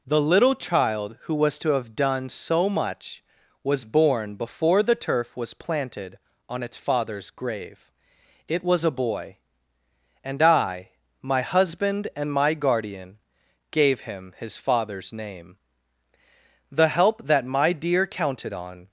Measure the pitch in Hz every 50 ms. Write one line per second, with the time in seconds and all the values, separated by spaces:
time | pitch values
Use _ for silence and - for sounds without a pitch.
0 | _ 123 147 151 147 151 170 202 233 262 262 - - - 175 156 131 113 107 107
1 | 104 104 113 _ - - 160 147 151 151 - - - 160 143 135 123 113 110 -
2 | 143 135 135 131 131 127 - - - - 165 165 185 202 202 170 120 101 95 _
3 | - - - - _ _ _ _ _ _ _ _ _ 135 143 135 110 110 110 151
4 | 160 151 131 113 107 104 104 101 117 - - - 160 160 180 202 214 214 233 233
5 | - - 139 123 120 - _ 127 120 - - _ - - 165 151 131 127 - 107
6 | 98 92 - _ _ _ _ _ _ _ 123 127 123 117 - - - - 135 123
7 | 113 107 107 101 95 - _ - 131 123 110 101 90 87 101 _ _ _ _ _
8 | _ _ _ _ _ _ _ _ _ - 156 175 - 180 180 165 156 165 135 120
9 | 127 117 104 92 87 90 98 _ _ _ _ _ _ _ _ _ _ _ _ _
10 | _ _ _ _ _ 135 135 135 156 165 165 139 110 95 92 92 92 _ _ _
11 | _ _ _ _ - 135 135 131 127 - - 185 190 175 160 _ 202 202 202 202
12 | 202 - _ 147 147 147 143 139 143 151 160 156 147 139 120 113 107 104 98 95
13 | 92 92 101 _ _ _ _ _ _ _ _ _ _ _ - 156 147 139 131 -
14 | - 120 104 95 92 92 - - - 110 - - - 135 127 117 113 104 101 95
15 | 90 - - 110 110 104 98 90 85 87 90 _ _ _ _ _ _ _ _ _
16 | _ _ _ _ _ _ _ _ _ _ _ _ _ _ 139 143 160 156 - 165
17 | 180 214 220 - - 139 156 139 123 127 131 135 147 170 180 143 165 170 175 180
18 | 190 185 - - 175 143 131 - - 113 101 90 87 90 90 90 90 _